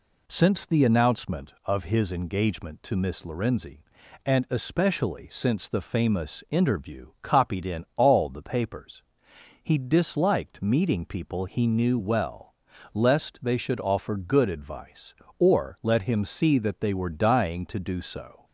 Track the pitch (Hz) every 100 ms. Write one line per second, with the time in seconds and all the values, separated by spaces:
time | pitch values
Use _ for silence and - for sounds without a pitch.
0 | _ _ _ - 180 202 - 156 127 117
1 | 120 113 - 98 71 _ - 101 78 113
2 | 98 90 85 98 110 - 80 78 - 95
3 | 92 87 85 80 113 120 76 71 _ _
4 | - - - 131 127 120 - - 190 -
5 | 107 73 - - 127 107 - 104 - 117
6 | 117 98 78 - - 156 170 90 71 65
7 | 64 _ - 120 127 95 92 82 - -
8 | 135 117 73 71 - 123 113 - - -
9 | _ _ _ - - _ - 156 127 165
10 | 170 - 185 160 - - 101 131 185 95
11 | 85 95 - 87 92 - 117 113 120 123
12 | 95 113 73 55 - _ _ - - 104
13 | 120 151 - - 120 123 - 120 98 98
14 | - 104 87 139 113 80 71 69 - -
15 | - _ - _ 175 127 65 - 110 113
16 | 101 110 101 - 160 139 104 - 107 95
17 | 90 80 107 123 90 87 87 107 92 90
18 | - - - - _